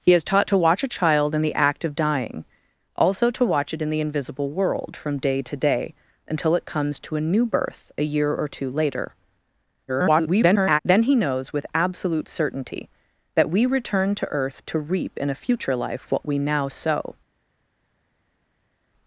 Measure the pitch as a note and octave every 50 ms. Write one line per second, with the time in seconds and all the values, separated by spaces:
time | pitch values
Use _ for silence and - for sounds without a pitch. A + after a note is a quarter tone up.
0 | _ F3+ F3+ E3+ - - G3 G3 - - G3+ F#3+ E3 D#3+ F3+ - - B3+ - -
1 | F#3 E3 D3+ D3 D3 D3+ D3+ D#3 D#3 D#3 - - D3 C#3+ D3 _ - D#3 D3 -
2 | D#3 D3+ D3+ C3+ A#2+ - - - D#2 _ _ _ _ _ _ _ _ _ _ -
3 | D3+ F3+ G3 - A#3+ A#3+ A#3+ - B3+ G#3+ E3 C#3+ C#3+ - - D3+ D3+ D3+ D#3 D#3
4 | D3+ D3+ C#3+ D3 C3 - C#3 - C#3+ C#3 D3+ F3+ G3 E3+ A#2 - - - - -
5 | - D3 C#3+ C#3 - C#3 C3+ C3+ C3 - - C3 - D3 C3 A#2+ - - - _
6 | _ _ _ _ _ - D#3 D3 - D#3 E3 F3 _ - - D#3 C#3+ D3 C#3+ -
7 | - - D#3 D3+ D#3 D#3+ F3+ A3 B3 A3+ - C3 - - - - - _ - -
8 | D3+ D3+ D3 D3 D3 D3 C#3+ - D3+ C#3+ - - C#3 C3 B2+ D3+ D#3 C#3+ - -
9 | - - - _ _ _ _ _ _ _ _ _ _ _ _ _ _ - C3 C3+
10 | F3+ D#3 D3+ E3 E3 D3+ F3+ G#3+ A#3 E3+ G3+ G#3 F#3+ F#3 D#3 D3+ _ D#3+ F3+ G#3+
11 | A3+ B3 C#4+ B3 F#3 C#3+ C3 C3 C3 - - C#3+ - - - D#3+ E3+ F#3 F3 -
12 | - F3 E3 D#3 - - - - D#3 - - C#3 B2+ - - - - _ _ _
13 | _ _ _ _ _ _ _ E3 D3 D3+ E3 G3+ A#3+ B3+ C4 C4 A#3+ - - F#3+
14 | F#3+ G3 G3+ - - - - D3 C3 C3+ - - _ - - D#3 D3 D3+ F3+ F#3
15 | B2 - _ - C#3+ C#3+ C3+ - - - A#3+ A#3 - - C3 B2 A#2+ A#2+ G#2 -
16 | - - - - - D3+ C#3+ C#3+ C#3+ D3 D3+ D3 C#3 C3+ - - - D#3 D3+ D3
17 | - - - _ _ _ _ _ _ _ _ _ _ _ _ _ _ _ _ _
18 | _ _ _ _ _ _ _ _ _ _ _ _ _ _ _ _ _ _ _ _
19 | _